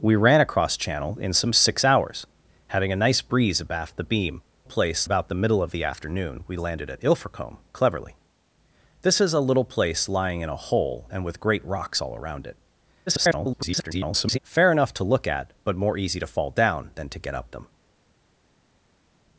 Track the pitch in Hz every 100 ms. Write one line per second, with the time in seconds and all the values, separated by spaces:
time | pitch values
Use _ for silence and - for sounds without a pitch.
0 | 107 107 113 151 139 - 80 - - 73
1 | 73 104 95 87 120 110 - - 135 131
2 | - - - _ _ _ _ 98 95 95
3 | 117 131 - 123 113 82 82 85 80 -
4 | 85 110 87 - _ _ - - 87 82
5 | - 95 - 90 110 107 82 85 76 69
6 | 76 92 87 62 - 90 85 82 71 67
7 | 143 165 - - 60 - _ - 127 78
8 | - - _ _ _ _ _ _ _ _
9 | 185 - 190 156 131 131 123 - 87 80
10 | - 95 95 87 80 67 - 120 71 60
11 | - 95 87 - 107 104 85 95 - -
12 | 67 57 76 73 67 - _ _ _ _
13 | - - 175 151 135 123 - 87 - 85
14 | 82 101 113 131 - - 180 156 135 -
15 | 98 127 - 71 65 _ - 92 101 95
16 | 95 90 82 - 71 87 110 78 - -
17 | 73 - 69 67 - 60 - _ _ _
18 | _ _ _ _ _ _ _ _ _ _
19 | _ _ _